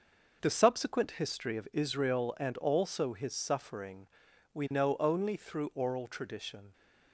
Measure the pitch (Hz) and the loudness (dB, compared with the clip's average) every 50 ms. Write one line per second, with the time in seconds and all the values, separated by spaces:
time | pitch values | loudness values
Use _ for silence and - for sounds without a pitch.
0 | _ _ _ _ _ _ _ _ - 151 - - - 233 240 - - - - - | _ _ _ _ _ _ _ _ -2 -2 6 8 8 8 8 4 -6 -2 0 0
1 | - - - - 165 - - - - 127 113 110 98 - - - 147 135 127 139 | -2 -2 -2 -4 -4 -4 -4 -6 -4 -2 -2 -2 -4 -2 -2 0 0 0 0 0
2 | 139 127 127 127 120 120 - - 139 131 123 - - 147 143 170 - - - - | 2 2 2 2 0 -2 -2 -2 -2 -2 -2 0 2 4 4 4 2 2 0 -2
3 | 156 127 113 95 143 123 - - - - 143 131 - - - 104 98 98 95 95 | -2 -2 -2 -4 -6 -6 -4 -6 0 0 0 0 0 -10 -10 -8 -8 -10 -10 -14
4 | 98 _ _ _ _ _ _ _ _ _ _ 151 143 135 139 139 139 139 139 - | -18 _ _ _ _ _ _ _ _ _ _ -4 -4 0 2 2 4 4 4 4
5 | 151 156 165 180 196 208 214 - - - - 156 147 151 _ 139 127 127 127 127 | 2 2 2 2 0 -2 -4 -6 -10 -8 -6 -4 -4 -4 _ -2 -2 -2 -2 -4
6 | 123 117 - - 135 104 113 98 - - - 104 98 101 92 _ _ _ _ _ | -6 -8 -8 -10 -8 -8 -8 -10 -10 -10 -12 -14 -18 -20 -20 _ _ _ _ _
7 | _ _ | _ _